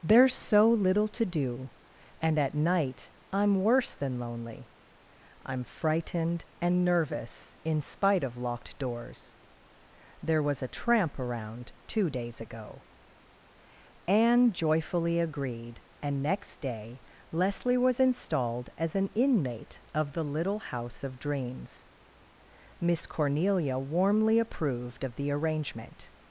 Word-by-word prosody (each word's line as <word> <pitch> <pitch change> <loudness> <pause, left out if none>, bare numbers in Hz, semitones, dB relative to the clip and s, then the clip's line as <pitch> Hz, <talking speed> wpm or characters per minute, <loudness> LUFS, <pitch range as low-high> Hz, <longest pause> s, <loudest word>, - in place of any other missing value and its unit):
There's 250 +9 +8
so 210 +1 +5
little 210 -2 +4
to 230 +2 -1
do 130 - -3 0.5
and 160 -1 +2
at 140 0 0
night 150 -5 0 0.2
I'm 200 0 +3
worse 240 +6 +4
than 135 -3 -3
lonely 115 -1 -7 0.8
I'm 130 -1 -3
frightened 165 +3 -1
and 180 +1 +2
nervous 170 -9 -1
in 155 -1 +1
spite 195 +4 +2
of 125 -2 -4
locked 120 -1 -5
doors. 120 -3 -6 0.9
There 160 -1 +2
was 145 -2 0
a 130 - -2
tramp 215 - +1
around 120 -2 -6 0.2
two 200 -8 +1
days 120 -3 -5
ago." 115 -1 -11 1.2
Anne 235 +4 +5
joyfully 170 +1 +1
agreed, 130 -8 -4 0.2
and 140 -1 -1
next 190 +8 -2
day 120 -2 -6 0.3
Leslie 195 +9 +2
was 250 0 +3
installed 130 - +1
as 165 -1 -1
an 195 0 +1
inmate 210 - +1 0.2
of 155 -2 0
the 165 - -1
little 165 +8 -1
house 120 - -6
of 130 -2 -6
dreams. 130 -3 -5 0.9
Miss 170 -1 +1
Cornelia 150 -1 +1
warmly 200 +10 +3
approved 130 - -2
of 125 -2 -4
the 140 +2 -2
arrangement. 150 -6 -3
155 Hz, 125 wpm, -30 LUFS, 130-190 Hz, 1.2 s, There's